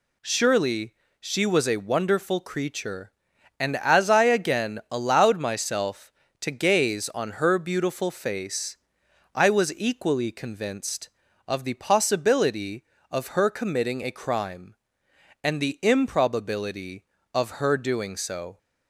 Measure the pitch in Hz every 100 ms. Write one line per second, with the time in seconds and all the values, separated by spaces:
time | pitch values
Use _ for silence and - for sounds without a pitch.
0 | _ _ - - 240 247 139 110 110 _
1 | _ _ - - 208 175 127 107 98 139
2 | 185 196 - 185 - 147 139 - - 92
3 | 98 _ _ _ _ _ 139 139 139 170
4 | 196 214 233 233 175 123 110 107 _ 123
5 | 123 135 214 190 131 113 - 104 98 101
6 | - _ _ _ - 127 165 196 123 104
7 | - 120 110 101 160 185 165 180 180 -
8 | 180 - 123 98 95 - - - _ _
9 | _ _ _ - 185 208 170 - 220 247
10 | 170 135 117 - 123 104 104 98 - -
11 | - _ _ _ - 135 131 120 - 208
12 | 208 190 151 277 160 107 98 110 _ _
13 | _ 135 - 180 208 - 220 135 120 127
14 | 127 - - 117 98 90 92 _ _ _
15 | _ _ _ _ 151 151 143 - 202 262
16 | 269 160 127 117 107 104 104 98 92 95
17 | _ _ _ 127 113 - 139 139 127 120
18 | 101 92 - 90 87 98 _ _